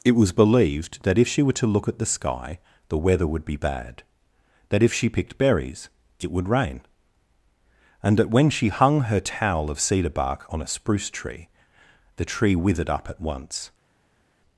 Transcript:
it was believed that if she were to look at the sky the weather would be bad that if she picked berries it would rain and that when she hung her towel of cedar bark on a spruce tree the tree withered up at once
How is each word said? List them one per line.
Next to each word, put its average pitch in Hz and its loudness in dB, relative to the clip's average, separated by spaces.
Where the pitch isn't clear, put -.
it 123 4
was 107 4
believed 107 2
that 95 2
if 120 4
she - -2
were 135 0
to 123 0
look 104 0
at - -8
the 117 -4
sky 64 -6
the 80 -4
weather 90 2
would 78 -4
be 73 -6
bad 62 -8
that 104 2
if 117 6
she - -2
picked - -4
berries 82 0
it 87 -8
would 90 -4
rain 92 -2
and 101 4
that 98 2
when 135 6
she - 0
hung 139 2
her 107 0
towel 82 -2
of 73 -8
cedar 92 0
bark 67 -6
on 78 -6
a - -10
spruce - -4
tree - -12
the - -4
tree 101 2
withered 82 0
up 73 -4
at - -12
once 73 -10